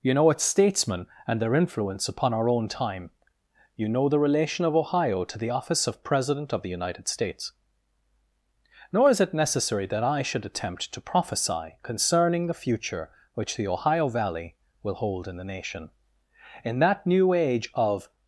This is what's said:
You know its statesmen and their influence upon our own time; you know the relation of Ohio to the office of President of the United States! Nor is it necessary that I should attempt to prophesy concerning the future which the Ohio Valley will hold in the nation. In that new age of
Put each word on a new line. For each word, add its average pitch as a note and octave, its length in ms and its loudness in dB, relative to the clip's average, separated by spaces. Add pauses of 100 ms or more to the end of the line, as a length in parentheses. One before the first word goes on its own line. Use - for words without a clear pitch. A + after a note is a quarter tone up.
You B2+ 140 2
know D#3 160 6
its - 120 0
statesmen F#3+ 640 2 (220)
and A2+ 140 0
their A2+ 140 2
influence G#2 540 0
upon A#2+ 240 -2
our A2+ 160 2
own A#2 180 0
time; F#2+ 440 -6 (640)
you G#2+ 120 -2
know C3 220 2
the D3+ 80 2
relation D3+ 480 2
of D#3 100 0
Ohio D3 500 0
to - 120 -12
the A2+ 140 -4
office - 340 -2
of - 180 -6
President C#3 480 -2
of G#2 120 -2
the F#2+ 80 -8
United F2+ 400 -6
States! - 420 -6 (1400)
Nor B3+ 160 6
is A#3+ 100 4
it F#3+ 140 2
necessary B2 540 0
that G#2+ 180 -2
I C#3+ 180 0
should A2+ 220 -4
attempt - 480 -8
to - 80 -12
prophesy E2+ 840 -2
concerning E3+ 640 2
the E3+ 60 -4
future G#2+ 580 -4 (220)
which - 240 -6
the G#2 100 -2
Ohio D3+ 400 0
Valley F#2+ 480 -4 (280)
will G2+ 120 -4
hold F#2 320 -4
in F#2 80 -10
the F2+ 80 -10
nation. F#2 460 -10 (720)
In A#2 160 -4
that F#3 260 2
new F#3 280 6
age C3+ 420 2
of G#2 340 0 (200)